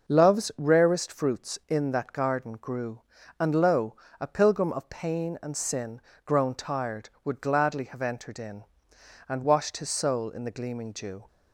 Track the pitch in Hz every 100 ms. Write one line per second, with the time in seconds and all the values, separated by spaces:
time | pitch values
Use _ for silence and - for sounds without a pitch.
0 | - 151 175 208 - - 147 160 170 175
1 | - - 143 113 - - _ 156 143 127
2 | - - 131 131 123 113 - 123 117 110
3 | _ _ - _ 160 156 180 151 110 _
4 | - - - - 208 202 175 131 - -
5 | 170 165 165 170 151 147 - 135 117 117
6 | _ _ - 147 131 127 - 139 120 110
7 | - _ 143 127 139 143 151 143 127 123
8 | 127 120 - 117 110 104 - _ _ _
9 | - - - 131 131 147 - - 147 -
10 | 147 123 110 - 120 123 123 120 113 104
11 | 104 95 - _ _